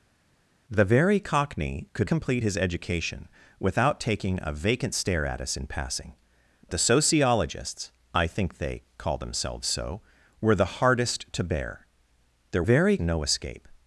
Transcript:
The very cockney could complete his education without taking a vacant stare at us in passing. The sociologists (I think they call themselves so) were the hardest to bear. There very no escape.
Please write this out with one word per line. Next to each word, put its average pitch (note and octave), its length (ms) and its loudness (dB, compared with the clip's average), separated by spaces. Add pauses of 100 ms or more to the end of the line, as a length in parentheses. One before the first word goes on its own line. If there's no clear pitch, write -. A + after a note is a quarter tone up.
(680)
The G2+ 140 4
very D3+ 360 6
cockney E2+ 720 -2
could G#2 160 0
complete B2+ 400 0
his G2+ 140 0
education F#2 720 -2 (320)
without A#2 400 2
taking G2 420 0
a D2 100 -4
vacant G#2+ 400 0
stare E2 320 -2
at C2 160 -4
us - 160 -6
in C2+ 120 -8
passing. - 460 -8 (560)
The - 80 -4
sociologists B2 1120 2 (220)
(I E2+ 140 2
think - 320 -4
they B1+ 240 -6 (160)
call C#2+ 180 -2
themselves A#1+ 500 -6
so) C2 340 -6 (380)
were A2 140 0
the F#2 240 0
hardest B2 560 2
to - 100 -4
bear. C#2+ 440 -6 (640)
There F2+ 100 2
very D3 380 4
no E2 240 0
escape. - 440 -6 (180)